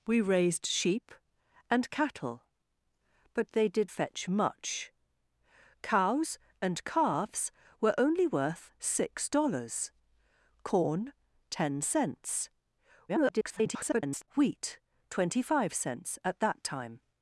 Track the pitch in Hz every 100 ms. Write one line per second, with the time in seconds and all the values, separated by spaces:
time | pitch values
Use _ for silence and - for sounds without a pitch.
0 | - 233 190 185 175 170 - - 185 214
1 | _ - _ _ _ - _ 240 240 -
2 | 294 - 131 120 _ _ _ _ _ _
3 | _ _ _ - - 220 214 220 202 -
4 | 151 - - 202 185 - - - - _
5 | _ _ _ _ _ _ - _ - 208
6 | 185 269 320 - _ _ 185 165 - 330
7 | 240 151 202 - - _ - _ 214 -
8 | 277 339 349 151 139 165 - _ - -
9 | 190 - - 285 302 139 117 - - _
10 | _ _ _ _ _ _ - 190 147 160
11 | 247 _ _ _ _ - 151 139 - 311
12 | 202 - - - - _ _ _ _ -
13 | - 214 277 220 - - - - - 233
14 | 143 139 - - 254 - - - _ _
15 | _ - 175 247 247 311 190 - 143 123
16 | - - 185 - 214 - - 139 117 117
17 | _ _